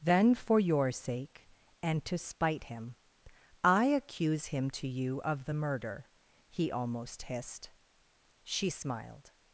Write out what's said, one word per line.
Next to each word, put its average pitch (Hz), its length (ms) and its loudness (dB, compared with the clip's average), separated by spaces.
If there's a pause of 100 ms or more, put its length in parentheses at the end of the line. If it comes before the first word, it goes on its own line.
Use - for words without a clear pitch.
"Then, 185 340 6
for 220 240 2
your 147 320 4
sake, - 560 -8 (360)
and 160 220 0
to 175 120 -2
spite - 480 -2
him, 117 320 -10 (680)
I 190 220 6
accuse 170 640 0
him 135 240 -2
to - 180 -6
you 131 340 -4
of 143 240 -4
the 151 80 -4
murder!" 139 560 -4 (420)
he - 220 -2
almost 120 520 -6
hissed. - 480 -10 (720)
She - 260 -2
smiled. 117 640 -8 (240)